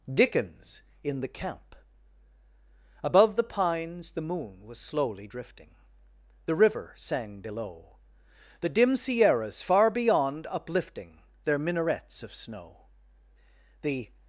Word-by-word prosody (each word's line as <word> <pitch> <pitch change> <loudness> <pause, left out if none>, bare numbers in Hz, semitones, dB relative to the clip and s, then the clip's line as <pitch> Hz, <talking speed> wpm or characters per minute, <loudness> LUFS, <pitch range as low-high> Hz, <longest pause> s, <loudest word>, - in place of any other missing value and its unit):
DICKENS 240 - +1 0.2
IN 140 -2 -4
THE 130 - -4
CAMP - - -10 1.3
Above 210 +3 +6
the 235 - +3
pines 170 -4 -3
the 165 - -6
moon 150 - -7
was 120 +1 -7
slowly 110 -9 -2
drifting, 125 +3 -14 0.7
The 160 - 0
river 215 +4 +3
sang 105 -5 -4
below; 105 -6 -10 0.6
The 170 - -1
dim 245 +4 +5
Sierras, 225 - +4
far 205 +5 +5
beyond, 190 -11 +1
uplifting 165 - -6 0.2
Their 145 -1 +1
minarets 165 0 -1
of - - -14
snow. - - -8 1.0
The 130 -7 -4
160 Hz, 115 wpm, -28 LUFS, 115-185 Hz, 1.3 s, Above